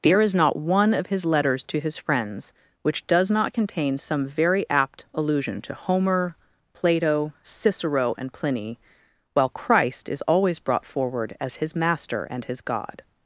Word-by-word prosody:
There 185 +7 +7
is 215 -2 +3
not 160 -5 +4
one 195 +7 +3
of 185 - -1
his 190 -3 -2
letters 145 -5 +2
to 155 - -2
his 155 0 -4
friends 105 -4 -3 0.3
which 150 - -1
does 180 +2 +4
not 215 0 +2
contain 165 - -1
some 140 -1 -2
very 165 +7 +2
apt 135 -1 +1
allusion 145 -9 -1
to - - -8
Homer, 185 -2 0 0.4
Plato, 155 -3 +1
Cicero, 150 - 0
and 130 0 -8
Pliny, 120 -6 -4 0.5
while 135 -2 +4
Christ 125 - +2
is 140 - -5
always 175 0 +3
brought - - -1
forward 125 -5 -4
as 130 - -5
his 155 +2 -4
master 165 -1 0
and 125 -1 -8
his 125 0 -7
God. - - -6
155 Hz, 165 wpm, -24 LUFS, 135-180 Hz, 0.5 s, There